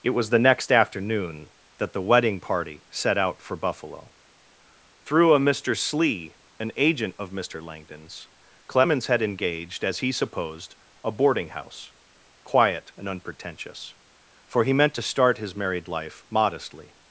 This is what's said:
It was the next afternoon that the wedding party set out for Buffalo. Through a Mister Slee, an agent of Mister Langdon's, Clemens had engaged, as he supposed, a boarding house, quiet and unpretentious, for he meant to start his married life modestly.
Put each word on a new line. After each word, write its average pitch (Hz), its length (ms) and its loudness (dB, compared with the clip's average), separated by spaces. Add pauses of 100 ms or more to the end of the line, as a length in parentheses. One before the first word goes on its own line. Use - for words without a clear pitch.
It 127 120 0
was 110 160 0
the 113 80 6
next 127 320 4
afternoon 98 800 0 (260)
that 101 160 -6
the 98 80 -4
wedding 110 380 4
party 82 500 -4
set 101 300 -2
out 92 200 -2
for - 160 -8
Buffalo. 78 540 -8 (920)
Through 160 360 6
a 139 40 4
Mister 135 360 2
Slee, 110 580 -2 (260)
an 110 160 -6
agent 127 440 0
of 95 120 -10
Mister 92 300 -8
Langdon's, 78 640 -16 (380)
Clemens 131 400 2
had 117 160 2
engaged, 90 600 -4
as 98 160 -2
he 127 120 -2
supposed, 85 640 -6 (280)
a 113 80 -2
boarding 110 380 2
house, - 420 -14 (520)
quiet 107 540 2
and 98 100 -8
unpretentious, 87 840 -12 (540)
for 120 160 0
he 131 100 2
meant 143 220 4
to 113 80 -6
start 127 340 2
his 101 180 -8
married 92 320 -4
life 80 440 -8
modestly. 87 640 -2 (160)